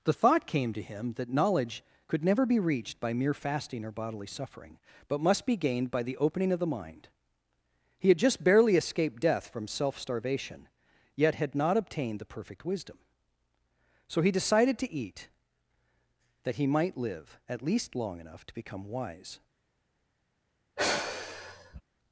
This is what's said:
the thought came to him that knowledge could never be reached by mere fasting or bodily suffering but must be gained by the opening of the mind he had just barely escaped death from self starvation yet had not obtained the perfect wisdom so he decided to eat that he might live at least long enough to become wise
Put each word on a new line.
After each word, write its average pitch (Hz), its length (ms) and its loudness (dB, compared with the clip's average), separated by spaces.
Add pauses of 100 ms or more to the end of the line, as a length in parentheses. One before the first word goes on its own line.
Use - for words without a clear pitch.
the - 100 2
thought 311 340 4
came 127 260 -2
to 104 80 -6
him 110 320 -8
that 123 160 -6
knowledge 139 540 2 (240)
could 156 160 -2
never 208 220 4
be 233 140 4
reached 151 400 -2
by 117 140 -2
mere 135 200 2
fasting 139 520 -4
or 110 60 -8
bodily 110 360 -8
suffering - 520 -12 (280)
but 147 140 -2
must 180 240 2
be 247 100 2
gained 127 360 0
by 123 100 0
the 120 160 -4
opening 185 340 2
of 180 80 0
the 175 80 0
mind 82 420 -6 (920)
he 190 100 4
had 175 80 8
just 233 260 2
barely 208 320 8
escaped 147 460 0
death 139 280 2
from 107 180 -8
self 139 320 -2
starvation 120 680 -6 (460)
yet 151 200 4
had 147 180 -4
not 156 240 2
obtained 123 420 -4
the 104 60 -10
perfect - 400 -14
wisdom 180 320 -6 (1080)
so - 140 0
he 185 100 4
decided 220 480 4
to 254 120 -6
eat 117 380 -8 (1120)
that 127 120 -6
he 143 100 -2
might 151 320 0
live 95 500 -8
at 123 140 -6
least 185 320 -2
long 104 260 -4
enough 80 280 -16
to - 60 -20
become 98 320 -10
wise 101 560 -10 (2750)